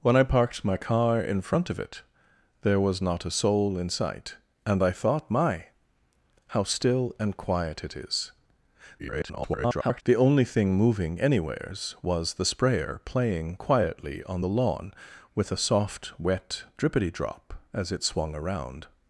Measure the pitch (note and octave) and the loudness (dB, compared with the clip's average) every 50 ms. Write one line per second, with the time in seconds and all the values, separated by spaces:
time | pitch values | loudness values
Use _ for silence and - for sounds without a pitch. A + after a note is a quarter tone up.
0 | - B2 A#2+ C3 C3+ C3 C3+ B2 B2 A#2+ - - - G2+ F#2+ - - - A#2 A#2 | 4 6 6 6 6 6 4 2 2 2 -2 -4 -2 0 -2 0 0 0 2 2
1 | A#2+ A#2 A#2 A2+ F#2 - G2+ F#2+ F#2 - - E3 F3 - - - - - - - | 4 2 2 0 0 0 -2 -2 0 0 0 0 0 0 -4 -6 -6 -10 -10 -18
2 | - _ _ _ _ _ _ _ _ _ _ _ - G#2+ G2+ G2 G2 G2 F#2 F#2+ | -20 _ _ _ _ _ _ _ _ _ _ _ 2 4 4 6 4 2 2 2
3 | F#2+ F2+ F2 F2 - E2+ - - - G#2 G#2 G#2 G2+ G2+ F#2+ F2 F2 F2+ - - | 0 0 0 -2 -4 -4 -4 0 2 4 4 4 2 2 0 -2 -2 -4 -2 -2
4 | - - - - - - - - _ _ _ _ _ A2 G2+ F#2+ F#2+ F#2 F#2 - | -4 -4 -4 -8 -12 -16 -16 -16 _ _ _ _ _ 0 2 4 4 2 2 2
5 | - A2 C#3 D#3 - _ G#2+ C3 E3+ D#3 F#2 E2 - - _ _ _ _ _ _ | 0 2 0 0 -2 _ 0 2 2 2 0 -4 -8 -18 _ _ _ _ _ _
6 | _ _ _ _ _ _ _ _ _ - - A2 G2 - - - - B2+ B2 C3 | _ _ _ _ _ _ _ _ _ -4 -2 -2 0 0 -2 2 2 2 2 2
7 | B2 A#2 - - G#2+ G#2 F#2+ - - - F#2 F2 E2+ D#2+ D2+ - - E2+ - D2 | 0 -2 -2 -2 -2 -2 -2 -4 -2 -2 0 0 0 -2 -6 -8 -10 -10 -10 -10
8 | - - - - - - _ _ _ _ _ _ _ _ _ _ - - - _ | -8 -6 -6 -6 -6 -8 _ _ _ _ _ _ _ _ _ _ -20 -20 -16 _
9 | - - - - - - - - - - E2+ - - A#2+ - - - A#2 A#2+ - | -12 -8 -6 -6 -6 -6 -6 -8 -4 -4 -2 0 0 -2 -2 0 -2 -2 -4 0
10 | _ - B2 A2 B2+ C3+ D3 C#3 B2 - - A#2 G2+ F#2+ F#2+ F#2+ A2 A#2+ A2 G2+ | _ 4 4 6 6 6 6 4 2 2 2 2 2 4 4 4 4 4 2 2
11 | F2 D#2+ E2+ F2 - C#3+ C#3+ G2+ D#2+ D2 - - - - F2+ - - - - - | -2 -4 -2 0 2 2 2 2 0 -2 -6 -8 -10 -12 -10 -10 -10 -10 -10 -6
12 | - F2 F2+ E2 E2 E2 - - F2+ - - - B2 C3 B2 F2 C#2+ B1+ C2 - | -2 -2 -2 0 -2 -4 -4 -2 -4 -4 0 2 2 2 2 0 -2 -4 -8 -10
13 | _ - - B2+ B2 A2+ F#2+ E2 D#2+ E2 F2 - - - C#3 B2 F2+ E2 - - | _ -4 -2 0 0 0 0 -2 -4 -6 -8 -8 0 2 2 2 2 0 -2 -6
14 | - D2+ C2 - - - F#2 F2+ F2+ F#2 G2+ A#2+ B2+ G#2+ C#2+ - - G2 - - | -10 -10 -10 -8 -8 -6 -4 -2 -2 0 0 2 2 0 0 -2 -8 -12 -16 -18
15 | - - - - - _ _ G#2+ G2 - - - - - A2 G2+ G#2 G2 - - | -20 -20 -20 -20 -20 _ _ -4 -2 -2 -2 -4 0 2 2 2 2 0 -6 -12
16 | - - - - E2 F2+ F#2 F#2 _ _ - - - - _ - C#3 D#3 - C3 | -14 -16 -12 -4 0 0 0 -2 _ _ -12 -12 -12 -18 _ -2 -2 0 2 0
17 | G2 E2+ - - - G#1 - - _ _ - - - _ - G#2+ F#2 - G2 - | 0 0 -2 -4 -6 -6 -6 -12 _ _ -16 -16 -14 _ -6 -6 -4 -4 -4 -4
18 | - - - F2 D#2+ D#2 D#2 D2+ D2+ F2 G2 F2 C2 B1 C2 D#2 - - _ _ | -4 -4 -2 -2 -4 -2 -6 -6 -6 -4 -4 -6 -6 -10 -12 -14 -16 -18 _ _
19 | _ | _